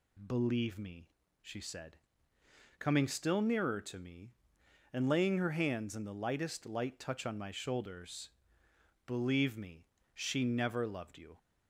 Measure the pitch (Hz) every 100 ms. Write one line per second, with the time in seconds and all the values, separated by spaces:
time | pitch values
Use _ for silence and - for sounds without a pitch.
0 | _ - 101 123 120 120 117 101 101 85
1 | 80 _ _ _ - 104 - 90 80 -
2 | _ _ _ _ _ - - _ 147 147
3 | 135 - 156 196 214 233 165 104 - 95
4 | 90 87 113 _ _ _ _ _ _ 127
5 | 131 156 190 190 175 156 160 117 107 110
6 | 101 101 110 143 160 - 113 113 127 -
7 | - 127 123 107 98 95 - 127 98 90
8 | 87 - - _ _ _ _ _ _ _
9 | - 123 123 135 139 110 95 82 _ _
10 | _ - - 139 123 120 120 120 113 98
11 | 87 - 78 87 _ _